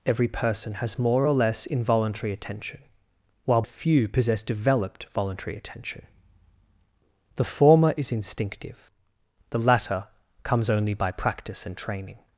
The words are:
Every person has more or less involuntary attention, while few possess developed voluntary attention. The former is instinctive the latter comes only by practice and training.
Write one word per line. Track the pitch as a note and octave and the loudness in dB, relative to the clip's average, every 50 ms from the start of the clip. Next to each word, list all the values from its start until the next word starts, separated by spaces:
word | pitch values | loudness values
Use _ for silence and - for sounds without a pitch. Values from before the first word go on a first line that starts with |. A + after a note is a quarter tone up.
| _ | _
Every | - A#2 A2+ B2 | 0 2 2 0
person | A2+ - - - A#2 G#2+ - - A2 G2+ | 0 0 -2 -2 -2 -2 -2 -4 -8 -6
has | - - G#2+ - | -6 -6 -4 -2
more | - B2 A#2+ A#2+ C3 C#3 | 0 0 2 2 4 4
or | D3+ D3 | 4 4
less | C3 A#2 A2 A2 - - | 4 2 2 0 -2 -4
involuntary | - - B2 A2+ B2 A#2 A2+ A2 G#2+ G#2 - - G#2+ G2 | -2 -2 -2 2 2 2 2 2 0 -4 -4 -4 -6 -6
attention, | - - - G#2 G#2+ - - - - - _ _ _ _ _ _ _ _ _ _ _ _ | -6 -8 -10 -10 -10 -10 -14 -14 -16 -20 _ _ _ _ _ _ _ _ _ _ _ _
while | - A#2+ A2+ A2 | 2 2 2 2
few | - - - - E3 D#3+ C#3 A2+ G#2+ | -2 -10 -4 0 2 4 4 2 2
possess | - C3 A#2 A#2 A2 G#2 | 2 2 2 2 0 0
developed | - - A#2 G#2 G#2 C3+ C3+ B2 G2 F#2+ _ - - _ _ | -2 -4 -4 0 2 2 2 2 0 -4 _ -14 -18 _ _
voluntary | - G2+ G2 F#2+ F#2+ - - - | -4 -2 -2 -4 -6 -8 -10 -10
attention. | - - - - - - - - - - _ _ _ _ _ _ _ _ _ _ _ _ _ _ _ _ _ _ _ _ _ _ _ _ _ _ | -10 -12 -14 -14 -12 -14 -12 -14 -14 -18 _ _ _ _ _ _ _ _ _ _ _ _ _ _ _ _ _ _ _ _ _ _ _ _ _ _
The | - A#2+ | -2 -2
former | - - - D3 D3 D#3+ D#3+ D#3+ D#3+ - | -2 2 6 8 8 8 8 6 2 2
is | - C#3 - | -2 -4 -4
instinctive | A#2+ A2 G2+ - - - A2 G2 - _ - - A2+ - - _ _ _ _ _ _ _ _ _ _ _ _ _ | -4 -4 -4 -6 -4 -4 -6 -6 -6 _ -14 -16 -16 -16 -20 _ _ _ _ _ _ _ _ _ _ _ _ _
the | - A2+ | -4 0
latter | A2+ B2 B2 A2+ - - G2 F#2 G2 _ _ _ _ _ _ _ _ | 4 4 4 4 2 -2 -4 -4 -4 _ _ _ _ _ _ _ _
comes | - B2 A#2 A2 A2 | 0 0 2 2 2
only | G#2+ G#2+ G#2+ G#2 G#2 | 2 2 2 0 -2
by | G#2 G2 F#2 | -2 -2 -4
practice | - - - A#2 G2+ - - - G2 - - | -2 -2 -4 -4 -4 -4 -12 -12 -10 -10 -10
and | G2 F2+ | -10 -10
training. | - - - G#2 G2 G2 F#2+ G2 - _ _ _ | -8 -8 -6 -6 -8 -8 -12 -16 -18 _ _ _